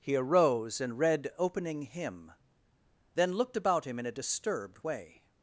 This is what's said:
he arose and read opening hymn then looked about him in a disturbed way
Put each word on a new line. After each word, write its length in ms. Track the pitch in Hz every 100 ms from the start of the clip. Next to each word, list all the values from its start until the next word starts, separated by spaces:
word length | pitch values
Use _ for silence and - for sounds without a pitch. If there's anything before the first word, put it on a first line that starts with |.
he 140 | -
arose 640 | 139 131 180 156 117 113 -
and 160 | 131 117
read 340 | 160 156 135 -
opening 460 | 180 190 170 151
hymn 500 | 135 170 147 90 82 - _ _ _ _ _ _ _
then 200 | - 180
looked 220 | 190 254
about 300 | 233 190 170
him 140 | 143 120
in 80 | 120
a 40 |
disturbed 720 | 117 - - 220 156 98 90
way 420 | 160 131 82 - _ _